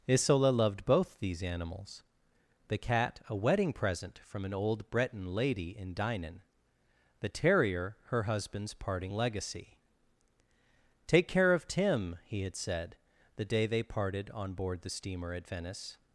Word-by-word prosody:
Isola 135 +1 +7
loved 110 -5 +3
both 180 - +4
these 95 -3 -4
animals, 90 +2 -7 0.7
the 105 - -1
cat 120 +2 +1
a 110 - -4
wedding 165 - +3
present 95 -5 -3
from 100 -2 -8
an 100 - -5
old 110 +3 -2
Breton 110 -7 -1
lady 110 -7 -1
in 95 -2 -9
Dinan, 90 -5 -4 0.8
the - - -3
terrier 95 +3 +3
her 120 -3 0
husband's 105 0 -4
parting 95 0 -5
legacy." 110 -2 -3 1.3
Take 165 +2 +7
care 185 0 +6
of 175 -4 +3
Tim,' 120 - +1
he 105 -3 -5
had 95 -1 -6
said, 85 -3 -4 0.4
the 110 - -3
day 110 +1 +2
they 115 +1 +1
parted 100 -3 -4
on 95 -2 -6
board 90 -2 -5
the 95 - -7
steamer 90 -3 -6
at 90 0 -9
Venice. 90 +1 -8
100 Hz, 150 wpm, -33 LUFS, 95-115 Hz, 1.3 s, Isola